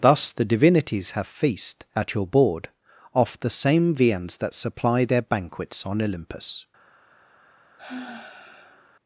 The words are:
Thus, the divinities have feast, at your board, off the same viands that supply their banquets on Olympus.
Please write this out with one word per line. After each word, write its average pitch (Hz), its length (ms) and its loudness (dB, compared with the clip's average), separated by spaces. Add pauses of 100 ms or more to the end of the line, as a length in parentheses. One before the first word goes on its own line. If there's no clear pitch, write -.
Thus, 143 300 4
the 123 140 -2
divinities 113 680 2
have 104 160 -6
feast, - 580 -4 (100)
at - 200 -4
your 101 100 0
board, 92 440 2 (440)
off 123 240 2
the 123 120 -4
same 165 440 2
viands 107 440 0
that - 180 -6
supply 120 480 0
their 123 180 2
banquets - 640 -6
on 104 160 -4
Olympus. - 680 -8 (2500)